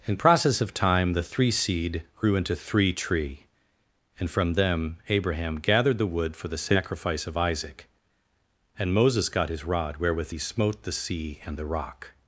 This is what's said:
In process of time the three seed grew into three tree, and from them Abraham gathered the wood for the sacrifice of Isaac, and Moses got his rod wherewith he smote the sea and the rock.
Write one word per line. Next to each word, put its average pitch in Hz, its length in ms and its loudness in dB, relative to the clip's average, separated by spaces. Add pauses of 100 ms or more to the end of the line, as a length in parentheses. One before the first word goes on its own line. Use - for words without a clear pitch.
In 101 100 0
process 160 440 6
of 107 120 -2
time 90 400 4
the 85 80 2
three 123 300 0
seed 85 520 -2 (120)
grew 104 200 2
into 87 200 0
three 98 360 2
tree, 76 540 -4 (760)
and 90 120 -4
from 85 220 0
them 82 440 0 (120)
Abraham 82 480 -2
gathered 113 420 2
the 104 80 0
wood 82 280 -2
for - 120 -10
the 80 100 -6
sacrifice 92 680 -2
of 85 100 -6
Isaac, 82 500 -4 (920)
and 92 140 0
Moses 113 360 4
got 82 200 0
his 80 140 -6
rod 80 340 -4
wherewith 82 340 -2
he 80 100 -10
smote 107 440 -2
the 85 100 -6
sea 78 520 -6
and 73 120 -8
the 78 80 -6
rock. - 480 -6 (140)